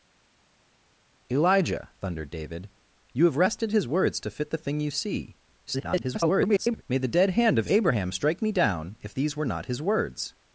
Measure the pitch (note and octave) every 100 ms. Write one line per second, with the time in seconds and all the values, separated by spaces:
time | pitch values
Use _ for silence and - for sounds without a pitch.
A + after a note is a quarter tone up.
0 | _ _ _ _ _ _ _ _ _ _
1 | _ _ _ B2+ F3 G3 C#3 F2 - _
2 | F#2+ D#2+ D2 E2 D2+ E2 G2 _ _ _
3 | _ A#2+ E3+ C3+ F#3+ - A3 G#3+ B2+ E3
4 | C#3 - - - D3 D#3+ - D3 D3+ -
5 | G#3 B2+ C2+ - _ _ - C3 - -
6 | B2+ B2 D#3+ F#3 G#3 G#3 - A3+ - C3
7 | B2+ E3+ F#3+ F#3 A#3 - G#3+ G#3 G3+ A#2
8 | F#2 - D3 E3+ G#3+ F#3 C3+ E2+ E2 G#2+
9 | G2 - D3 D3 D3 E2 - B2 E3 G#3+
10 | D#2 B1+ - _ _